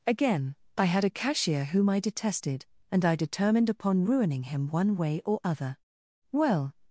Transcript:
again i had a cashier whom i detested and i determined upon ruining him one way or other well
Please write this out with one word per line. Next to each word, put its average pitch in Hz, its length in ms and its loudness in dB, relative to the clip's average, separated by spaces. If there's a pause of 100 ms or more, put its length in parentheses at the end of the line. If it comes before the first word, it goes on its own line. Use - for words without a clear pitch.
again 185 480 0 (220)
i 196 80 2
had 185 180 2
a 202 60 2
cashier 170 560 -2
whom 196 240 2
i 196 100 2
detested 190 640 -4 (240)
and 185 160 2
i 165 120 4
determined 214 520 0
upon 190 360 0
ruining 190 380 0
him 139 260 -4
one 190 260 0
way 156 300 -2
or 208 180 -2
other 139 360 -4 (520)
well 208 440 0 (160)